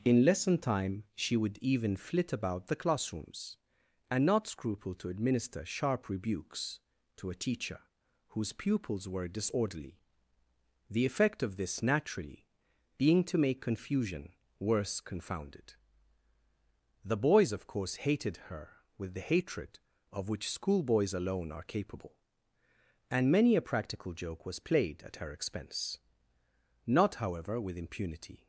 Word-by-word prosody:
In 120 0 +8
lesson 185 0 +6
time 100 -6 -1
she 110 +4 +1
would 105 -2 -1
even 120 -7 +1
flit 170 - -1
about 90 0 -3
the - - 0
classrooms, - - -3 0.5
and 130 +2 +4
not 215 +5 +5
scruple 100 -5 -5
to 90 - -8
administer 120 +5 -1
sharp 130 -5 -2
rebukes 100 +2 -4 0.4
to 95 - -7
a 90 - -6
teacher 125 +4 -4 0.5
whose 110 0 -3
pupils 115 - -1
were 95 -1 -4
disorderly, 100 - -3 0.9
the 115 +4 +2
effect 210 +3 +3
of 105 -7 -2
this 95 +2 -3
naturally 115 - -1 0.5
being 160 +7 +7
to 175 +1 -1
make 135 -4 +3
confusion 115 - -2 0.3
worse 105 0 +1
confounded. 85 -6 -9 1.3
The 110 +3 0
boys 175 - +7
of - - -7
course 95 -6 -4
hated 145 +1 -1
her - - -11 0.3
with 95 -2 -8
the 95 0 -8
hatred 175 +2 0 0.3
of 100 0 -6
which 105 -1 -2
schoolboys 120 - +2
alone 90 -3 -3
are 80 +3 -11
capable, 105 -3 -8 0.9
and 130 +2 +4
many 220 +6 +8
a - - +4
practical 105 -6 -4
joke 80 -2 -9
was - - -6
played - - +1
at - - -14
her - - -8
expense, - - -4 0.9
not, - - +5
however, 90 +7 -4
with 95 -5 -6
impunity. 85 -1 -8
110 Hz, 135 wpm, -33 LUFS, 95-130 Hz, 1.3 s, In